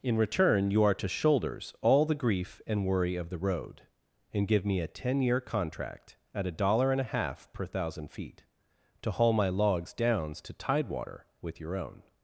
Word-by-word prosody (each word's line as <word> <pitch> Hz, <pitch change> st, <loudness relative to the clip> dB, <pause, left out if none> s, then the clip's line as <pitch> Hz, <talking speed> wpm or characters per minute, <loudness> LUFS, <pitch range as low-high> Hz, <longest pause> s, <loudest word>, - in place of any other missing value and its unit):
"In 120 Hz, -4 st, +1 dB
return 110 Hz, -, +4 dB
you 105 Hz, +1 st, +5 dB
are 105 Hz, -2 st, +5 dB
to 95 Hz, -, -3 dB
shoulders 145 Hz, +7 st, +1 dB
all 145 Hz, +3 st, +6 dB
the 155 Hz, 0 st, +1 dB
grief 105 Hz, -10 st, -1 dB
and 105 Hz, -3 st, -1 dB
worry 90 Hz, -1 st, +1 dB
of 85 Hz, -1 st, -5 dB
the 90 Hz, -, -5 dB
road 95 Hz, -1 st, -4 dB, 0.4 s
and 100 Hz, -1 st, 0 dB
give 105 Hz, -3 st, +3 dB
me 100 Hz, -3 st, 0 dB
a 80 Hz, -, -3 dB
ten 130 Hz, +2 st, -2 dB
year 125 Hz, 0 st, +3 dB
contract 105 Hz, -10 st, -5 dB, 0.2 s
at 100 Hz, -2 st, -3 dB
a 90 Hz, -, -2 dB
dollar 110 Hz, +10 st, +3 dB
and 135 Hz, 0 st, +2 dB
a -, -, -2 dB
half 115 Hz, -, -4 dB
per -, -, -6 dB
thousand 80 Hz, -2 st, -5 dB
feet, -, -, -12 dB, 0.6 s
to -, -, -2 dB
haul 115 Hz, -1 st, +4 dB
my 100 Hz, -3 st, +3 dB
logs 95 Hz, -3 st, +1 dB
downs 110 Hz, -11 st, 0 dB
to -, -, -12 dB
tidewater -, -, -3 dB, 0.2 s
with 85 Hz, -1 st, -8 dB
your 80 Hz, +4 st, -5 dB
own. 95 Hz, -, -7 dB
100 Hz, 195 wpm, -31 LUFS, 90-120 Hz, 0.6 s, all